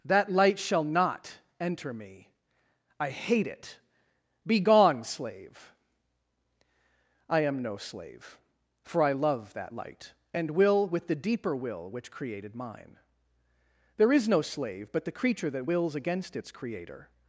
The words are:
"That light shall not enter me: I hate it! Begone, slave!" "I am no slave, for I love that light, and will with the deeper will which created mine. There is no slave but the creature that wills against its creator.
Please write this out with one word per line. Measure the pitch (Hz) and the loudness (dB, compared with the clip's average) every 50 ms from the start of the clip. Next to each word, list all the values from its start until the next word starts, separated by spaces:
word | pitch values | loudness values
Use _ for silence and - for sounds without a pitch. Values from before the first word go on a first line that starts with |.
| _ | _
"That | 139 190 202 202 214 | 4 4 4 4 4
light | 180 185 196 196 196 | 4 6 6 6 4
shall | 196 - - 202 170 156 | 2 -2 0 0 0 2
not | 151 156 175 185 156 117 - - - - - _ _ _ _ | 2 2 2 2 2 0 -6 -12 -18 -20 -20 _ _ _ _
enter | 170 180 175 - - 143 120 | -4 -4 -4 -4 -6 -10 -8
me: | 110 107 95 95 95 95 _ _ _ _ _ _ _ _ _ _ _ _ _ _ _ | -10 -12 -16 -18 -20 -20 _ _ _ _ _ _ _ _ _ _ _ _ _ _ _
I | 151 135 | -6 -6
hate | 131 - - - 233 226 180 | -6 -8 0 2 2 2 2
it! | 120 - - - - - _ _ _ _ _ _ _ _ _ _ _ _ _ _ | -2 -6 -12 -16 -20 -20 _ _ _ _ _ _ _ _ _ _ _ _ _ _
Begone, | - 226 214 180 214 220 214 202 175 143 117 110 | 0 0 2 6 6 8 8 8 6 4 2 -6
slave!" | - - - 135 113 101 95 95 - - - - - _ _ _ _ _ _ _ _ _ _ _ _ _ _ _ _ _ _ _ _ _ _ _ _ _ _ _ _ _ _ _ | -10 -10 -8 -8 -10 -10 -12 -18 -20 -20 -20 -20 -20 _ _ _ _ _ _ _ _ _ _ _ _ _ _ _ _ _ _ _ _ _ _ _ _ _ _ _ _ _ _ _
"I | - 165 160 | -2 0 2
am | 156 143 139 131 | 2 2 -2 -2
no | 123 113 101 | -4 -6 -6
slave, | 98 - - - 98 82 71 58 60 - - - _ _ _ _ _ _ _ _ _ | -8 -10 -12 -12 -14 -14 -14 -18 -18 -20 -20 -20 _ _ _ _ _ _ _ _ _
for | _ - - 170 | _ -2 2 2
I | 151 143 | 4 4
love | 139 135 147 151 139 117 107 98 - | 2 2 0 0 0 -2 -6 -12 -12
that | 107 92 - | -12 -12 -10
light, | 113 117 - - - _ - - _ _ _ _ | -10 -12 -12 -12 -14 _ -20 -20 _ _ _ _
and | - 170 165 151 | -6 -4 -4 -2
will | 151 175 196 202 202 202 202 180 | 2 4 4 6 6 4 2 0
with | 170 170 170 - | -2 -4 -2 -2
the | 165 | -4
deeper | 147 127 208 233 - - 190 147 | -2 0 -2 -2 -2 -2 -4 -4
will | 127 131 120 104 85 85 95 | -2 -4 -6 -6 -6 -8 -10
which | 104 123 - - | -10 -10 -12 -12
created | - - 147 123 104 101 98 104 104 | -12 -8 -8 -6 -6 -8 -10 -12 -12
mine. | 120 127 117 104 - - - - _ _ _ _ _ _ _ _ _ _ _ _ _ _ _ _ _ _ _ _ | -12 -12 -12 -14 -16 -18 -20 -20 _ _ _ _ _ _ _ _ _ _ _ _ _ _ _ _ _ _ _ _
There | - 214 233 | 2 4 6
is | 277 294 214 220 | 6 4 4 4
no | 208 160 | 2 2
slave | 147 - - 156 135 110 92 98 104 - | 2 0 -6 -6 -6 -6 -6 -8 -10 -4
but | - 165 - | -4 -4 -4
the | 175 | -4
creature | - - - 254 226 - - 151 | -6 0 0 0 0 0 -4 -4
that | 127 135 127 | -4 -4 -2
wills | 151 175 175 170 160 143 | 0 0 0 0 -2 -4
against | 151 127 175 180 185 180 - - | -4 -4 -4 -4 -4 -6 -6 -10
its | 113 101 - | -10 -10 -10
creator. | - - 135 120 110 90 87 78 69 71 69 _ _ _ _ | -14 -10 -10 -8 -8 -8 -10 -12 -16 -18 -18 _ _ _ _